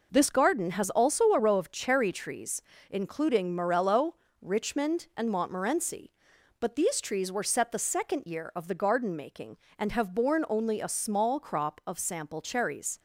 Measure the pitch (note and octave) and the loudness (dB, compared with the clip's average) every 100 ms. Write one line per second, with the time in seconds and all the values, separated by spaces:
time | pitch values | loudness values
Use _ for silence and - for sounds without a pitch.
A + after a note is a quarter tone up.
0 | _ C4+ C#4+ B3+ D#4 D4 E3+ F#3 G3 - | _ 4 4 6 4 4 -2 0 0 4
1 | A#3 - A4+ F4 G#3+ G3 E3 - - C4 | 2 4 4 6 4 2 0 -8 0 2
2 | G#3 - - C3+ A2+ - _ - - G3 | 2 -2 -10 -10 -8 -8 _ -20 -8 -6
3 | F#3+ - D4+ A3+ F3+ F3 F3 F3 F#3+ A3 | -4 0 2 4 2 -2 2 2 4 4
4 | D#4+ - _ _ - G#3 - D4 D4+ E4+ | 2 -6 _ _ -2 -2 -2 -2 0 -2
5 | - - A3+ F#3+ E3 F#3 G3 D#4+ - - | -4 -4 -2 0 -2 -2 -2 -2 -2 -8
6 | - _ _ _ _ _ A#3 C4 G4 C#5+ | -16 _ _ _ _ _ -4 0 0 0
7 | - G3 F#3 F#3+ - - A#3 A3+ - F4 | -4 -4 -2 -4 -2 0 0 -2 -2 -2
8 | - G3 - D#3+ D#3+ F3+ E3 F3+ G3+ B3+ | -2 -4 -4 -8 -6 -8 -6 -2 2 2
9 | A#3 D#3+ B2 - A2+ A2 _ - G#3 G#3+ | 0 -4 -8 -12 -14 -14 _ -6 -2 0
10 | G3 F#3 B3+ D#4+ D4+ G#3+ A3+ G#3+ F3 - | 0 0 2 2 0 -2 0 -2 -4 -4
11 | - G3+ A3+ C#4 - D#3+ D3+ - - F3 | -2 0 0 0 -4 -2 -2 -4 -10 -6
12 | - E3+ D3+ D#3 - B3 G3 - - - | -6 -6 -8 -10 -4 -2 -2 -4 -8 -8